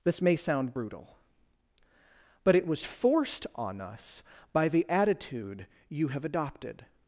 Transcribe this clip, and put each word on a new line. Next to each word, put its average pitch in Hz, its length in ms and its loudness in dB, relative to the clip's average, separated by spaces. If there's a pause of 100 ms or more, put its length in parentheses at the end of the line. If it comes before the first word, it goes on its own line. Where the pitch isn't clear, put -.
This - 180 2
may 175 140 6
sound 135 400 -2
brutal, 110 440 -10 (1300)
but 185 120 6
it 180 120 4
was 156 180 -2
forced - 720 0
on 98 260 -6
us - 420 -14 (300)
by 156 160 2
the 165 200 4
attitude 123 800 -2 (220)
you 147 200 -2
have 135 160 -4
adopted. 139 600 -6 (220)